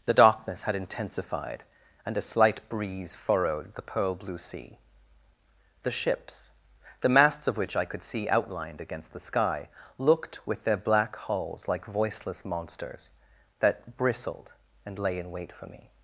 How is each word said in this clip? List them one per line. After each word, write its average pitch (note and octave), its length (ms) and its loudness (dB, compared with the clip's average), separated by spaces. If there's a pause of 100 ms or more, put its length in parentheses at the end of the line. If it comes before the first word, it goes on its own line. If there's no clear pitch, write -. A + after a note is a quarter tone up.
The A#2+ 60 2
darkness A2 480 6
had G#2 140 -2
intensified, F2+ 880 -6 (420)
and A2+ 100 -4
a G2+ 60 0
slight A2 480 2
breeze F#2+ 460 -6
furrowed F2+ 600 0
the - 60 -8
pearl G2 320 -2
blue F#2 240 -8
sea. - 400 -12 (1040)
The B2 100 0
ships, - 600 -4 (500)
the C3 80 4
masts C#3+ 380 6
of A2 100 0
which F#2+ 180 -2
I F2+ 80 2
could - 180 -8
see G#2 280 -6
outlined F2 500 -2
against E2 320 -10
the - 140 -10
sky, F2+ 420 -2 (300)
looked D#3 500 2
with G#2+ 160 -4
their G#2+ 140 2
black G#2+ 380 2
hulls E2+ 520 -6
like F2+ 160 -2
voiceless G#2 600 -4
monsters - 680 -8 (480)
that - 380 0
bristled - 560 -2 (320)
and G2+ 120 -8
lay F#2+ 200 -2
in F2 140 -8
wait F2 200 -8
for - 140 -16
me. - 240 -18 (140)